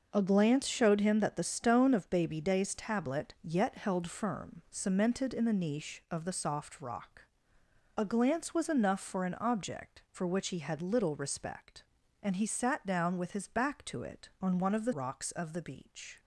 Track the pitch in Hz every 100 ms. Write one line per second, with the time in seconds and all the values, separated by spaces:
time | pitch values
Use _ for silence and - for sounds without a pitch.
0 | _ 208 190 196 220 269 - - 220 208
1 | 208 214 208 - 170 - 233 233 262 233
2 | - 180 160 156 170 190 196 - - 208
3 | 147 143 - - 165 170 247 - 220 180
4 | 175 - 208 151 - 170 _ - 202 190
5 | 226 240 269 - 233 208 165 147 - -
6 | _ 165 170 180 165 147 - - 127 101
7 | - - - _ _ _ _ _ _ -
8 | 214 226 254 330 - 339 311 294 202 196
9 | - 190 180 - 226 233 - - - -
10 | _ - 180 190 - 180 143 151 175 247
11 | 175 147 143 - - - - - _ _
12 | _ _ 202 185 214 - 247 294 190 180
13 | 170 180 175 202 - 226 277 - - -
14 | 73 - - _ 190 180 190 220 226 151
15 | 127 - - 156 160 170 160 131 - -
16 | - -